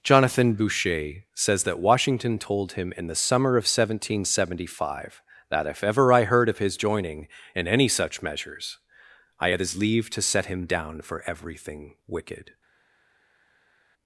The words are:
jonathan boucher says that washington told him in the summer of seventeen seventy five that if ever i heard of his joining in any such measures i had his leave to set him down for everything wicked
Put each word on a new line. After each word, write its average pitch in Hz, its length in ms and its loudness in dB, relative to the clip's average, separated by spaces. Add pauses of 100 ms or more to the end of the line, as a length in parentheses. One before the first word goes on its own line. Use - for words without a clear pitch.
jonathan 127 520 6
boucher 90 680 -2 (100)
says 101 280 0
that 87 160 -2
washington 117 600 2
told 101 320 -4
him 90 260 -6
in 87 80 -8
the 82 100 -8
summer 131 400 2
of 113 120 2
seventeen 107 580 0
seventy 87 600 -2
five 71 340 -10 (300)
that 76 160 0
if 76 160 -6
ever 127 280 4
i 123 120 6
heard 117 260 4
of 101 80 -4
his 98 200 -2
joining 90 520 -4 (280)
in 90 100 -2
any 120 220 4
such - 340 -2
measures 73 560 -10 (640)
i 90 100 2
had 92 140 2
his 85 160 -4
leave 110 320 2
to 107 120 -6
set - 260 0
him 92 180 -6
down 80 340 -4
for 82 260 -10
everything 76 720 -12 (120)
wicked - 480 -10 (1500)